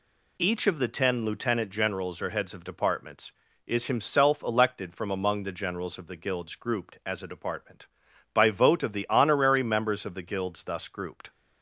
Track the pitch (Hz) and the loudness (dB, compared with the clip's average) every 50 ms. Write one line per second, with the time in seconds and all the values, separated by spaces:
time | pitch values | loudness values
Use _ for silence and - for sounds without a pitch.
0 | _ _ _ _ _ _ _ - 151 190 226 214 - 208 170 151 131 117 - - | _ _ _ _ _ _ _ -2 0 0 0 2 2 0 2 2 -2 -2 2 2
1 | 135 127 123 120 113 110 107 101 - 127 120 120 110 98 92 104 107 107 101 95 | 2 2 2 2 0 -2 -2 -2 0 0 0 0 -2 -2 0 0 0 0 0 -2
2 | 92 92 87 - 101 92 98 107 101 - - 87 - 95 85 - 104 98 87 - | -2 -4 -4 -4 -4 -2 -2 -2 -4 -4 -8 -12 -12 -12 -6 -2 0 0 0 -2
3 | - 76 73 - - - _ _ _ _ _ _ _ - 117 120 - - 127 117 | -6 -14 -16 -16 -18 -18 _ _ _ _ _ _ _ -2 -2 -2 0 0 -2 -4
4 | - - - 147 139 147 151 - - 123 113 123 127 127 - - 95 87 - - | -4 0 4 4 4 4 2 0 -4 0 4 4 4 4 2 -8 -10 -10 -6 -6
5 | 113 101 98 95 98 101 104 104 98 98 92 87 98 92 90 90 90 90 - - | -4 -4 -2 0 0 0 0 0 -4 -6 -6 -4 -6 -4 -4 -4 -6 -6 -6 -10
6 | 90 80 92 82 - 101 92 87 85 - - _ - 120 117 98 85 - - - | -12 -12 -14 -8 -6 -4 -4 -4 -6 -10 -14 _ -4 -2 -2 -2 -4 -10 -20 -12
7 | _ 95 95 87 - 85 87 - - 95 82 80 _ - - _ - _ _ _ | _ -8 -8 -8 -8 -12 -14 -8 -6 -6 -6 -6 _ -18 -20 _ -20 _ _ _
8 | _ _ _ _ _ _ _ 110 110 110 101 95 123 139 170 - - 113 101 104 | _ _ _ _ _ _ _ 4 4 4 6 6 6 6 6 4 -2 -4 -2 -4
9 | 98 - 107 120 139 156 151 143 135 135 135 131 127 113 110 107 110 107 104 95 | -2 2 4 4 6 6 4 4 4 4 4 2 2 2 2 2 2 0 -2 -2
10 | - 107 90 95 85 - 101 95 92 92 85 - - - 85 82 - - _ - | -4 -6 -8 -8 -8 -4 -4 -4 -2 -4 -6 -8 -8 -6 -6 -6 -6 -10 _ -8
11 | 95 80 - _ - - _ _ _ _ _ _ | -8 -8 -10 _ -20 -20 _ _ _ _ _ _